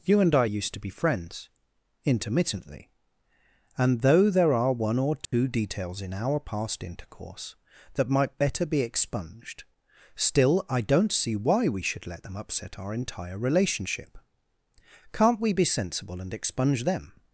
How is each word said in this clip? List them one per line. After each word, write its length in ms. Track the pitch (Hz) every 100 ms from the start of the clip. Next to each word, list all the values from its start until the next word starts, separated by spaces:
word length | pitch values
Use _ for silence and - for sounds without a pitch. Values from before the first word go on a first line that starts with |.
You 160 | - 208
and 140 | 180
I 120 | 143
used 280 | 117 104 -
to 60 | 101
be 100 | 101
friends 600 | - 165 113 85 - - _ _ _ _ _ -
(intermittently), 840 | 117 110 131 175 95 - 73 - _ _ _ _ _ _ _ _ -
and 220 | 127 120
though 300 | 131 165 208
there 240 | 185 165
are 180 | 120 127
one 260 | 123 110 120
or 160 | 135
two 320 | 151 - 120 131
details 540 | 120 104 - 90 92
in 140 | 95
our 260 | 95 120 147
past 440 | - 107 110 -
intercourse 720 | 92 82 - - 87 - - - _ - - -
that 120 | 123
might 320 | 139 139 _
better 260 | 143 -
be 180 | 160 151
expunged, 800 | 117 - - 110 82 117 - - - _ _ _ -
still 500 | - - - 131 180 -
I 120 | 127
don't 300 | 107 143 214
see 240 | - - 107
why 320 | 113 208 247
we 140 | 147
should 240 | - 87 -
let 200 | 85
them 120 | -
upset 420 | 98 - - - -
our 160 | 98
entire 460 | 117 - - 87 98
relationship. 760 | 123 165 196 - 92 - - - _ _ _ _ _ _ _ - -
Can't 260 | - 220 226
we 140 | 226
be 120 | 185
sensible 540 | 175 - 92 - 95 90
and 140 | 92
expunge 500 | 104 - - 131 127
them? 380 | 135 180 82 - _